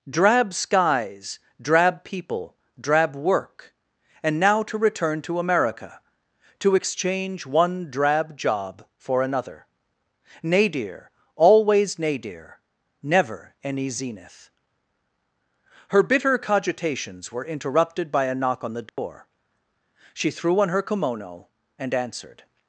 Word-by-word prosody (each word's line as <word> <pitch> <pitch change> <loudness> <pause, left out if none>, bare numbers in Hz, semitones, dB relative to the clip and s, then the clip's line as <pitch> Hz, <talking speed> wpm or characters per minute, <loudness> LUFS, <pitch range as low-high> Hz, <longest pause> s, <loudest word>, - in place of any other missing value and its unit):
Drab 205 - +4
skies, 130 - 0 0.2
drab 175 +4 +4
people, 185 -3 -8 0.2
drab 155 +1 +2
work! 170 +8 -2 0.5
And 155 0 0
now 205 +4 +5
to 215 - -6
return 170 -8 0
to 170 +3 -5
America, 175 0 -1 0.6
to 195 -1 +3
exchange 190 -2 -1
one 175 +4 +1
drab 150 +4 +1
job 100 -7 -3
for 130 -1 -1
another! 130 -1 -5 0.8
Nadir, 210 - 0 0.3
always 205 -3 +6
nadir, 120 - -6 0.4
never 175 +6 0
any 135 -1 -4
zenith! 120 -8 -10 1.4
Her 200 0 +6
bitter 265 +2 +3
cogitations 170 - -3
were 120 +2 -7
interrupted 165 +3 -1
by 135 - +1
a 130 0 -2
knock 130 -1 -2
on 115 - -5
the 120 +1 -7
door. 110 - -10 0.9
She - - -1
threw 175 +4 0
on 200 -3 +2
her 195 +2 +1
kimono 110 - -5 0.3
and 135 -2 -7
answered. 125 -3 -5
160 Hz, 115 wpm, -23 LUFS, 130-190 Hz, 1.4 s, always